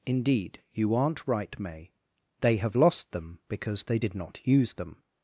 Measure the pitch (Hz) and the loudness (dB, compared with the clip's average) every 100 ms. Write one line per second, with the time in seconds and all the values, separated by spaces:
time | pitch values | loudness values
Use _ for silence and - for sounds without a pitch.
0 | - 127 123 127 90 - _ - 107 117 | 0 0 2 2 0 -12 _ -2 2 2
1 | 143 160 - 110 98 - 95 80 82 _ | 2 -2 -2 -2 -2 -8 -8 -10 -16 _
2 | _ _ _ _ 120 110 110 117 165 - | _ _ _ _ 2 2 2 4 4 4
3 | - 92 82 87 _ 101 - 104 - 113 | -6 -8 -8 -14 _ -8 -4 -6 -2 -2
4 | 104 92 85 - - 135 120 - 85 - | -2 -4 -10 -6 2 2 2 -4 -10 -12
5 | _ _ | _ _